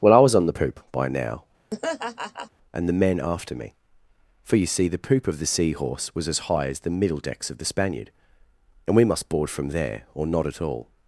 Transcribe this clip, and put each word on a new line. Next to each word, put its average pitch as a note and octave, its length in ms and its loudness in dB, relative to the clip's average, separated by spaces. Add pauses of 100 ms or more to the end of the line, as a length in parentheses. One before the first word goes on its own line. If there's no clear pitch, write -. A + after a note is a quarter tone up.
Well G#2+ 120 10
I A#2 40 10
was C3 160 8
on F2+ 140 4
the E2 60 0
poop - 280 -4 (140)
by C2 160 -2
now, B1 340 -6 (1300)
and F2 160 -2
the F2 40 0
men F#2 260 2
after E2 380 -6
me; A1+ 180 -12 (680)
for - 100 0
you F#2+ 120 2
see F2+ 200 0
the F2 120 -2
poop - 280 0
of D#2 140 -4
the D#2+ 60 -4
Seahorse C#2+ 680 -2
was D#2+ 140 -4
as - 180 -6
high D2 220 0
as C2+ 140 -8
the E2+ 100 -4
middle F2 260 0
decks - 320 -8
of - 80 -12
the - 80 -12
Spaniard, D#2+ 460 -4 (760)
and G2+ 120 4
we A#2 80 10
must F#2+ 240 0
board D2+ 200 0
from C#2 200 -6
there C2+ 340 -4 (100)
or D#2 140 -4
not E2 180 0
at D2 160 -6
all. C2 280 -6 (180)